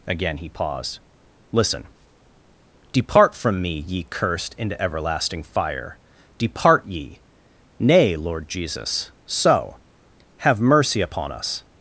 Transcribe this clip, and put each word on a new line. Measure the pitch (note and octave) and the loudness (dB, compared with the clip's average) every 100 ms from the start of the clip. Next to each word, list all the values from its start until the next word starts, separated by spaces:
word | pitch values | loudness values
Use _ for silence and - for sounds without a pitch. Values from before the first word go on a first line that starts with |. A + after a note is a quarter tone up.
| - | -8
Again | F2 F2+ D2+ | -4 -4 -4
he | E2 | -10
paused. | - D#2+ C2+ B1 - _ _ _ _ _ | -6 -6 -4 -10 -12 _ _ _ _ _
"Listen. | A2+ G#2+ B1+ - _ _ _ _ _ _ _ _ _ _ | 0 0 -4 -10 _ _ _ _ _ _ _ _ _ _
Depart | B2+ - G#3 G#3 | -2 4 4 4
from | - A#2+ F#2+ | 4 0 0
me, | F2+ D2+ | -2 -4
ye | D#2+ F#2 | -4 -6
cursed, | E2 - F#2+ E2+ - - | -6 -4 -2 -2 -6 -6
into | A2 G2 | -6 -4
everlasting | F#2 D#2 D#2+ D#2 - E2+ | -4 -2 -4 -4 -4 -8
fire. | D#2 G#2 D#2+ C#2 F2 - _ _ _ _ | -4 -4 -2 -6 -10 -16 _ _ _ _
Depart | A2+ - E3+ D#3+ - | -4 2 4 4 0
ye! | E2+ C#2 - _ _ _ _ _ _ | -10 -10 -16 _ _ _ _ _ _
Nay, | A#2+ F3+ A#2+ D#2 | 6 6 6 0
Lord | E2 E2 D#2 | -4 -6 -6
Jesus! | F#2 D#2+ - G#1 - - _ | -6 -6 -6 -6 -8 -8 _
so! | - - F3 A#2 G#1 - _ _ _ _ _ _ | -10 0 2 2 0 -16 _ _ _ _ _ _
Have | D3+ A2 | 2 4
mercy | B2 D3 C3+ A2 | 6 6 4 0
upon | F2+ - C#2+ | -2 -4 -8
us!" | A#1 - - _ _ | -8 -8 -8 _ _